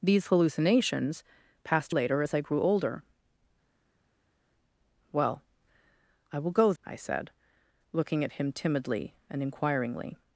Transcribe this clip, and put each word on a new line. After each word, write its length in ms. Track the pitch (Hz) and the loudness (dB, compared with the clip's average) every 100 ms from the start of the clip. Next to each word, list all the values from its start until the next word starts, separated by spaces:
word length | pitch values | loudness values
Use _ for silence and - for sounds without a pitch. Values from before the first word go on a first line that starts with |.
(These 240 | 185 202 - | 4 2 4
hallucinations 960 | 180 165 - 160 247 - 135 131 160 _ _ _ _ | 4 4 2 4 4 2 -2 -4 -6 _ _ _ _
passed 300 | - 160 - | 0 0 2
later 340 | 156 123 139 | 0 2 0
as 120 | 147 | 0
I 80 | 151 | -2
grew 200 | 147 147 | 0 0
older.) 420 | 175 202 135 - _ _ _ _ _ _ _ _ _ _ _ _ _ _ _ _ _ _ _ _ _ | 2 0 -2 -6 _ _ _ _ _ _ _ _ _ _ _ _ _ _ _ _ _ _ _ _ _
"Well, 320 | 147 131 - _ _ _ _ _ _ _ _ _ | 0 0 -2 _ _ _ _ _ _ _ _ _
I 80 | 147 | -6
will 120 | 160 | -2
go," 220 | 180 220 175 | 4 4 2
I 120 | - - | -6 -14
said, 360 | - 67 - _ _ _ _ _ _ | -6 -6 -6 _ _ _ _ _ _
looking 280 | 160 156 151 | -4 -2 -2
at 120 | 143 | -2
him 180 | - 143 | -2 -4
timidly 640 | - 165 143 127 107 - _ _ | -2 -2 -2 -2 -4 -6 _ _
and 120 | 139 | -6
inquiringly. 760 | 139 - 147 139 120 120 - - _ | -6 -2 -2 0 -2 -6 -10 -14 _